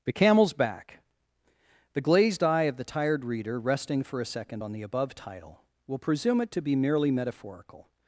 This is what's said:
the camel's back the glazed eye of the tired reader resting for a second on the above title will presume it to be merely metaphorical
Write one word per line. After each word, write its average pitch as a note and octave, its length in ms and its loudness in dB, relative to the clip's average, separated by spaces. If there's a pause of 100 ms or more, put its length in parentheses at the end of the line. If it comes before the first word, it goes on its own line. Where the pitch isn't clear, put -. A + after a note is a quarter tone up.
the - 100 -4
camel's G#3+ 400 6
back A2 440 -4 (960)
the C#3+ 80 -2
glazed F3+ 420 4
eye D#3+ 200 4
of C#3 140 0
the B2 60 -8
tired D3+ 400 -2
reader A#2 360 -4
resting C3+ 420 -2
for C3 180 -6
a A#2+ 60 -4
second A2 380 -8
on G#2+ 100 -8
the G#2+ 100 -8
above B2+ 320 -4
title E2+ 500 -16 (260)
will C3+ 100 -6
presume A#3 400 0
it A#3+ 140 -4
to F3 80 -2
be C#3+ 160 0
merely C#3+ 340 2
metaphorical G#2 800 -8 (180)